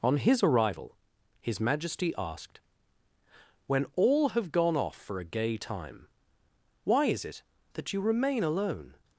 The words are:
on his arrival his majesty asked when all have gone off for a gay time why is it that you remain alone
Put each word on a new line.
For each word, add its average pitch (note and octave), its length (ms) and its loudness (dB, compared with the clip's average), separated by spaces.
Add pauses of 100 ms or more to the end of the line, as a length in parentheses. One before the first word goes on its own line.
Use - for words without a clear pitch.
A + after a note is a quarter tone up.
on C3 140 4
his D3 240 4
arrival A2 540 2 (440)
his A2 200 -4
majesty D3+ 580 -2
asked E2 420 -8 (1080)
when C3+ 180 0 (100)
all C4+ 340 4
have F#3+ 240 -2
gone E3+ 260 2
off F2+ 180 -2
for F#2+ 240 -8
a F2 100 -10
gay A2+ 280 -2
time D#2+ 500 -8 (800)
why C4 200 2
is C3 200 -2
it D2+ 160 -12 (320)
that - 180 -8
you G3 80 -2
remain A#3 420 0
alone D#3 520 -2 (240)